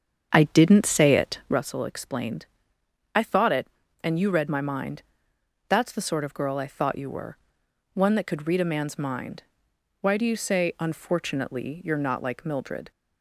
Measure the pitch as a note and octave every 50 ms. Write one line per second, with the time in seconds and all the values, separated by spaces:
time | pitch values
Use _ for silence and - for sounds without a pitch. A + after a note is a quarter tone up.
0 | _ _ _ _ _ _ - D#3+ D3+ - _ D#3+ D#3+ E3+ G3+ G#3 - - - -
1 | D#3 C#3+ C3 - - _ - - - _ C#3+ C3 C#3 - - C3+ A#2+ B2 _ -
2 | - _ - B2 A#2+ A2+ B2+ D#3+ - _ _ _ _ _ _ _ _ _ _ _
3 | _ _ _ G#3 A3+ - - F#3+ A3+ A3 D3 C3 - _ _ _ _ _ _ _
4 | - E3 E3 E3 G3 G#3 F3+ D#3+ D3 C#3+ C#3+ C#3 C#3+ C#3+ C#3 C3 C#3 C#3 D3 -
5 | _ _ _ _ _ _ _ _ _ _ _ _ _ _ F#3+ A3 B3 - - A3
6 | F#3 - E3 D#3 C#3+ C#3 - - C#3+ C#3 C3+ C#3 C3+ C3+ - - D3+ C#3 - -
7 | C#3 C3+ - - - - - _ _ _ _ _ _ _ _ _ _ _ _ F#3
8 | F#3+ G3+ G#3+ G#3+ F3+ - F3 D3 D3 D#3+ F3+ F#3 F3 E3+ D#3 D3+ D3 D3 - -
9 | D3 C3+ B2+ A#2+ A2+ - - - _ _ _ _ _ _ _ _ _ _ _ _
10 | - G3 G3+ G#3 A#3+ A#3 A3+ G#3 - - G3+ F3+ F3 E3+ - - E3+ D#3+ D#3+ -
11 | - - F3 E3 - - - C3+ C3 - C#3 B2+ - B2+ D3 F3+ F#3 E3 D#3 D3
12 | C#3+ C3+ B2+ - - B2+ B2 - - D#3+ D3 C3 B2 - - - - - _ _
13 | _ _ _ _